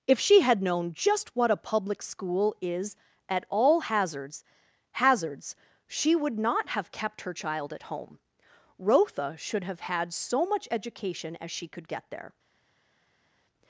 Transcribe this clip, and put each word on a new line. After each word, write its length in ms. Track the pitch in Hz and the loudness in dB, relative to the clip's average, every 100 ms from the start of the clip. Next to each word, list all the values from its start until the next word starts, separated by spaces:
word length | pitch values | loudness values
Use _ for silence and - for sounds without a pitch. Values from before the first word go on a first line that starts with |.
| - | 4
If 120 | 262 | 2
she 220 | - 403 | 8 8
had 220 | 262 214 | 8 4
known 300 | 185 175 175 | 2 0 -2
just 420 | 165 392 415 - | 0 0 0 -2
what 160 | 240 233 | 0 2
a 60 | 202 | 2
public 440 | - 220 196 202 | 0 -2 -2 -6
school 540 | - - 185 180 208 - | -6 -8 -2 2 0 0
is, 360 | 180 175 202 - _ _ - | -4 -4 -6 -10 _ _ -4
at 160 | 185 - | -4 -2
all 320 | 202 262 330 | 2 4 4
hazards 600 | - 220 185 147 139 - _ _ _ _ _ | 2 0 0 -4 -10 -14 _ _ _ _ _
hazards 640 | - 254 240 165 143 - - _ _ _ | 2 4 4 0 -8 -14 -16 _ _ _
she 280 | - 302 | -2 2
would 240 | 330 294 214 | 2 2 0
not 300 | 220 359 - | 0 0 -2
have 220 | 214 196 | -4 -6
kept 300 | - 220 - | -6 -8 -6
her 140 | 180 | -10
child 400 | 170 165 156 147 | -6 -6 -4 -6
at 180 | 151 - | -10 -8
home; 280 | 143 123 147 _ _ _ _ _ - | -10 -10 -18 _ _ _ _ _ -4
Rotha 580 | 185 269 415 - 143 160 | 4 4 4 0 -6 -6
should 280 | - 214 180 | -6 -4 -4
have 160 | 175 | -8
had 320 | - 180 175 | -4 -2 -2
so 320 | - - 247 359 | -6 -2 -2 0
much 240 | 415 - | -2 -2
education 640 | 226 233 - 196 165 160 165 | -6 -6 -8 -8 -6 -10 -10
as 100 | 165 | -10
she 160 | - 165 | -10 -10
could 220 | - 165 | -14 -10
get 200 | 139 _ | -12 _
there. 220 | - - _ _ _ _ _ _ _ _ _ _ _ _ _ | -14 -14 _ _ _ _ _ _ _ _ _ _ _ _ _